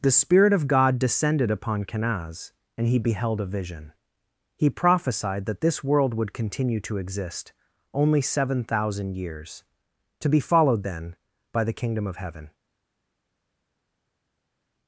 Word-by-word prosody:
The 135 - +4
spirit 190 - +7
of 175 -8 +2
God 130 -2 +4
descended 130 0 +1
upon 110 -1 -3
Kenaz, 100 -7 -5 0.2
and 115 0 -1
he 125 +2 +3
beheld 115 -1 -1
a 105 - -2
vision. 90 -6 -8 0.6
He 150 - +2
prophesied 115 - +1
that 110 -3 -5
this 165 0 +1
world 140 -3 +2
would 110 -2 -3
continue 115 +1 -3
to 105 0 -5
exist 95 -1 -7 0.4
only 150 +1 +3
seven 135 -2 0
thousand 105 -4 -3
years, 80 -3 -10 0.6
to - - -1
be 155 +1 +5
followed 145 - +3
then 85 -3 -8 0.4
by 115 - +1
the 115 0 -4
Kingdom 110 -4 -3
of 95 - -8
Heaven. 80 -5 -11
115 Hz, 135 wpm, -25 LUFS, 95-135 Hz, 0.6 s, spirit